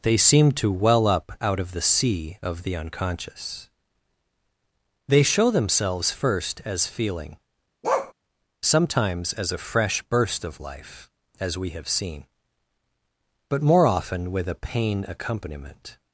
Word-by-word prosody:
They 115 0 +3
seem 145 +6 +8
to 110 -4 0
well 110 +4 +4
up 95 -1 0
out 100 -3 -1
of 90 -1 -6
the 85 - -7
sea 90 - +2
of 90 -1 -7
the 95 -1 -5
unconscious. 85 +2 -8 1.4
They 140 +1 +6
show 210 - +4
themselves 95 - +1
first - - -2
as - - 0
feeling, 90 - -6 1.2
sometimes 105 - +1
as 95 -5 -3
a 90 - -5
fresh 105 +7 -1
burst 120 -3 -1
of - - -10
life, - - -15 0.3
as 90 -1 -4
we 95 -1 -6
have - - -11
seen, 80 -8 -3 1.2
but 140 +1 -2
more 170 +3 +6
often 90 - -2
with 95 -1 -4
a 90 - -4
pain 110 -5 -4
accompaniment. 75 - -10
95 Hz, 135 wpm, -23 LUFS, 90-115 Hz, 1.4 s, seem